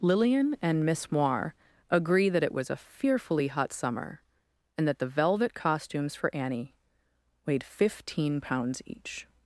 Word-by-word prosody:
Lillian 250 +10 +4
and 160 -2 +2
Miss 160 0 0
Moir 145 -1 +1 0.4
agree 175 +3 +5
that 175 -4 +2
it - - +1
was 130 -1 -4
a - - -2
fearfully 220 - 0
hot 135 -1 -2
summer, 120 -3 -5 0.5
and 160 -1 +2
that 145 - +1
the 130 - -2
velvet 175 - +2
costumes 150 -2 -2
for - - -1
Annie 130 -2 -5 0.7
weighed 135 -3 0
fifteen 160 -8 -1
pounds 130 -1 -3
each. - - -11
155 Hz, 145 wpm, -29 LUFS, 135-180 Hz, 0.7 s, agree